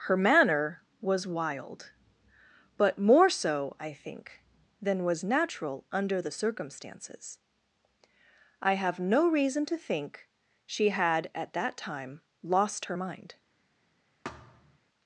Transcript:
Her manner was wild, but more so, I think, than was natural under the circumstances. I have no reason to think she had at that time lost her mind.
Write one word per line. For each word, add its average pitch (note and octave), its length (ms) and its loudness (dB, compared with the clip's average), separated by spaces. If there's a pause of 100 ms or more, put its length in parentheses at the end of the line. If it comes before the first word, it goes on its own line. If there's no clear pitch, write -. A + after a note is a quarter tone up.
Her F#3+ 120 2
manner F#3 640 4 (200)
was F#3+ 260 0
wild, D#3+ 640 -6 (840)
but G3+ 200 4
more C4 320 8
so, D3 520 -2
I D3+ 100 -8
think, - 540 -16 (360)
than F#3+ 220 0
was F3 220 0
natural G3 680 -2
under F#3+ 300 -2
the D#3 100 -4
circumstances. - 1080 -8 (1200)
I F#3+ 140 2
have F#3 260 -2
no A#3 280 4
reason D4 360 2
to E4 120 -4
think D#3+ 520 -6 (360)
she - 240 0
had E3+ 460 0
at D#3 180 -6
that F#3+ 220 -4
time C#3 460 -10 (200)
lost F#3 440 0
her F3+ 120 -6
mind. F3+ 420 -8 (1700)